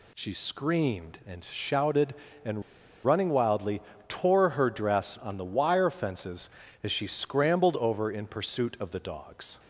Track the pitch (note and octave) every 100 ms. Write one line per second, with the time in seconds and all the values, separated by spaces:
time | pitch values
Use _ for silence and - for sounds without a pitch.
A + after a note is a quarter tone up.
0 | - - G#2+ F#2 - - D3 E3+ D3 G2
1 | E2 - G2+ F2+ - - - C#3 D3+ C#3+
2 | C#3+ C3 - - A2+ G#2+ - - - -
3 | A#2 E3 F#3 C#3 A2+ G#2 G2+ G#2 - -
4 | - - F3+ F#3+ F#3 C3 B2+ G#2+ G#2 G2+
5 | - - A2 G2 F#2 G#2+ D3+ F#3 F#3 -
6 | G2+ F#2 F#2+ F2+ - - - - G#2+ -
7 | G2+ - - C#3 D3+ F3+ F3+ D3+ A#2 G#2+
8 | A2 G#2 G#2 A2 - - A#2+ - F#2+ F#2
9 | F2 D#2 C#2+ D#2 - -